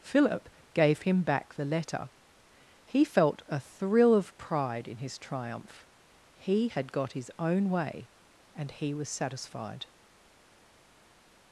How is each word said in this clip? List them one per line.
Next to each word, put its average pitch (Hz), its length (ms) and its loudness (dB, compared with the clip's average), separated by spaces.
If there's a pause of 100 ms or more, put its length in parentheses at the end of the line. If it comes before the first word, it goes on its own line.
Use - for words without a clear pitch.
Philip - 480 2 (240)
gave 151 300 4
him 185 180 4
back 147 320 0
the 147 120 -6
letter. 147 440 -4 (760)
He 285 220 2
felt - 420 2
a 143 120 -2
thrill 226 540 4
of 196 240 2
pride 123 500 -4
in 123 100 -10
his 131 220 -8
triumph. 117 680 -10 (460)
He 214 360 0
had 131 220 -4
got 135 220 -4
his 127 260 -10
own 180 300 2
way, 165 400 -4 (460)
and 147 160 -8
he 147 220 -4
was 147 160 -6
satisfied. 127 760 -8 (1600)